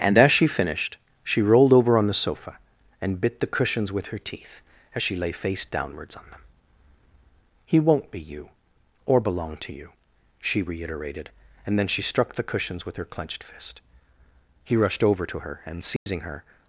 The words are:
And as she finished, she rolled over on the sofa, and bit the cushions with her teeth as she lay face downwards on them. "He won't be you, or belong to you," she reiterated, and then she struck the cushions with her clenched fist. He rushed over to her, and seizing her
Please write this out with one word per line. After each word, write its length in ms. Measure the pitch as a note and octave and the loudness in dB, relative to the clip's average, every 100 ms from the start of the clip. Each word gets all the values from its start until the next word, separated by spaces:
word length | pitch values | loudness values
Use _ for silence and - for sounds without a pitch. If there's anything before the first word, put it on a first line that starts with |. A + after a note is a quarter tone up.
And 160 | F#2 G2+ | 6 8
as 140 | C#3+ | 8
she 160 | - D#3+ | 6 2
finished, 500 | - F2+ D2+ - - _ _ | 2 -2 -2 -8 -10 _ _
she 200 | - - | -4 0
rolled 280 | G#2 A#2 C3+ | 6 8 8
over 240 | B2+ A#2+ | 8 8
on 120 | A2+ G#2 | 4 4
the 60 | |
sofa, 420 | G2 - D2+ - - _ _ _ _ | 0 -2 -4 -12 -18 _ _ _ _
and 220 | F#2+ F#2 | -4 -2
bit 180 | A#2 - | -2 -2
the 80 | A#2 | -4
cushions 440 | - B2+ A#2+ G2+ | -2 -2 -2 -4
with 160 | G2 - | -6 -8
her 100 | G#2+ | -12
teeth 460 | - - - - _ _ _ | -10 -14 -16 -20 _ _ _
as 80 | B2 | -6
she 160 | - F#2 | -4 -4
lay 160 | F2 | -4
face 320 | E2+ G2 F#2+ | -4 -4 -4
downwards 500 | - D2 C#2+ C#2+ - | -4 -4 -6 -10 -14
on 80 | - - | -16 -18
them. 80 | - - _ _ _ _ _ _ _ _ _ _ _ | -20 -20 _ _ _ _ _ _ _ _ _ _ _
"He 140 | _ D#3+ | _ 4
won't 300 | D#3 D3 - | 4 2 0
be 100 | F#2+ | -14
you, 300 | D2+ D2 C#2+ _ _ _ _ _ | -12 -14 -14 _ _ _ _ _
or 140 | - B2+ | 0 2
belong 400 | G#2 F2 D#2+ D#2 | 2 -4 -6 -10
to 160 | - | -12
you," 180 | C#2+ C#2 _ _ _ _ _ | -14 -18 _ _ _ _ _
she 220 | - G#2+ | -4 -4
reiterated, 720 | F2 E2 D#2+ D#2 D2 D2 - _ - _ | -4 -8 -8 -8 -8 -10 -14 _ -20 _
and 140 | - G#2 | -2 0
then 80 | G2 | 0
she 160 | - | -2
struck 320 | - - A#2 | 0 0 0
the 80 | - | -4
cushions 420 | - G2+ - F2 | -4 -4 -4 -8
with 120 | - - | -10 -10
her 80 | |
clenched 380 | F2 - D#2+ - | -10 -10 -10 -12
fist. 380 | - - - - _ - _ _ _ _ _ _ | -14 -16 -16 -16 _ -20 _ _ _ _ _ _
He 140 | - A2+ | -2 2
rushed 260 | G2+ - | 2 2
over 220 | G#2+ F#2 | 2 2
to 160 | F2 F2+ | -2 -8
her, 200 | D#2 D2+ | -10 -12
and 200 | - E2+ | -10 -6
seizing 360 | - - - F2+ | -4 -4 -6 -6
her 220 | E2 D2 _ _ | -8 -14 _ _